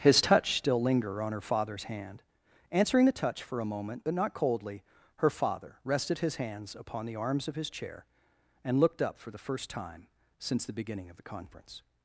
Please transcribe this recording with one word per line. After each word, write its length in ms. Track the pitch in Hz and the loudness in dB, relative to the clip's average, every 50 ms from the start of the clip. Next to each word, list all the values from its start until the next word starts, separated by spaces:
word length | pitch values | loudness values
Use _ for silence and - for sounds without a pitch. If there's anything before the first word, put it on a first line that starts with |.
His 220 | - 143 135 - | 10 10 8 8
touch 360 | - - 202 185 - - - | 8 8 6 6 6 2 -4
still 240 | - - 143 127 120 | 0 2 2 2 4
linger 400 | 120 127 131 123 110 101 98 104 | 4 2 2 2 0 -2 -4 -4
on 120 | 107 110 | -4 -4
her 80 | 107 104 | -4 -6
father's 440 | - - 123 110 107 110 104 101 - | -2 0 0 0 0 -2 -6 -10 -8
hand. 380 | - 110 104 98 95 98 - _ _ _ _ _ _ _ _ _ _ | -8 -8 -8 -10 -12 -14 -18 _ _ _ _ _ _ _ _ _ _
Answering 360 | - 180 208 - - 254 254 | 2 2 2 4 6 6 6
the 40 | 262 | 6
touch 320 | 254 - - 127 110 - | 4 2 -2 -2 -2 -4
for 160 | - - 131 120 | -10 -6 -6 -4
a 60 | 110 | -4
moment, 380 | 107 104 104 101 104 117 - _ | -4 -4 -4 -6 -6 -8 -4 _
but 100 | 151 175 | -2 -2
not 180 | 180 196 220 | 0 -2 -4
coldly, 520 | _ - 160 135 117 107 104 104 101 101 _ _ _ - _ _ _ | _ 0 2 2 2 0 -2 -8 -10 -10 _ _ _ -20 _ _ _
her 120 | - - 151 | 2 2 2
father 520 | - - 139 110 95 - - 71 - _ | 4 4 0 0 0 -2 -8 -16 -18 _
rested 380 | _ 127 139 - - - 170 160 | _ -2 -2 -2 0 -2 -2 -2
his 160 | 170 160 - | -2 -4 -2
hands 400 | - 131 110 104 104 104 98 - | -4 -6 -6 -6 -10 -10 -12 -12
upon 280 | - 120 - - 113 110 | -14 -12 -8 -8 -6 -6
the 120 | 117 113 | -6 -6
arms 320 | 107 110 127 139 143 139 - | -4 -2 0 0 -2 -2 -4
of 80 | 139 | -6
his 120 | 156 156 - | -6 -8 -8
chair, 380 | - - 117 90 82 87 - _ _ _ _ _ _ _ _ _ _ _ | -8 -8 -10 -10 -10 -14 -18 _ _ _ _ _ _ _ _ _ _ _
and 160 | _ 131 127 135 | _ 0 4 4
looked 240 | 156 175 - - | 4 4 4 0
up 160 | 147 110 - - | -2 -2 -2 -8
for 140 | - 117 | -14 -14
the 60 | 107 107 | -14 -10
first 300 | - - 131 131 - - | -6 -6 -6 -6 -6 -8
time 380 | - 120 92 87 82 85 90 _ _ _ _ _ _ _ | -8 -8 -8 -8 -12 -14 -18 _ _ _ _ _ _ _
since 280 | - - 131 117 - | -4 -2 -2 -2 -2
the 80 | - 104 | -4 -6
beginning 340 | 110 107 107 107 98 90 87 | -6 -6 -6 -6 -8 -8 -12
of 80 | 87 | -16
the 60 | - | -18
conference. 600 | _ - 107 92 80 - - - _ - - - _ _ _ _ | _ -12 -12 -10 -12 -12 -18 -20 _ -18 -20 -20 _ _ _ _